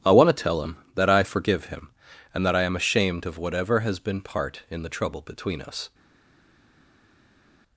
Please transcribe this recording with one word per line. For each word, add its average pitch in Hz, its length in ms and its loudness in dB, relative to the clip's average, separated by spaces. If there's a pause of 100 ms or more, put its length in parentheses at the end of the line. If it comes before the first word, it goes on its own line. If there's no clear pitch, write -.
I 95 80 4
want 131 180 10
to - 140 -2
tell 82 200 -2
him 82 160 -8 (180)
that 95 140 2
I 98 140 6
forgive 95 460 -2
him 85 220 -14 (440)
and 92 120 -2
that 90 120 2
I 92 60 2
am 90 120 0
ashamed 90 520 0
of 85 120 -8
whatever 90 420 0
has 107 180 -4
been 98 220 -4
part - 480 -8
in 82 140 -8
the 80 60 -8
trouble 82 320 -6
between - 400 -8
us.' - 280 -12 (1900)